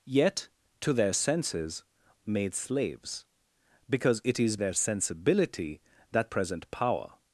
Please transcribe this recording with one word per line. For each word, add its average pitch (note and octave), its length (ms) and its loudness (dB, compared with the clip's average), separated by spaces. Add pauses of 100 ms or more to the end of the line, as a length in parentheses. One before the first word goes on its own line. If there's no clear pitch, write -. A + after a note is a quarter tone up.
Yet, C#3 440 2 (320)
to D3+ 120 0
their G#2 200 4
senses, F2+ 720 -2 (420)
made G2+ 280 -2
slaves, - 720 -6 (640)
because B2 360 2
it B2+ 160 0
is A2 160 2
their G2 180 -2
sensibility F#2+ 1080 0 (300)
that A2+ 200 2
present F#2 440 -4
power. G#2+ 440 -2 (200)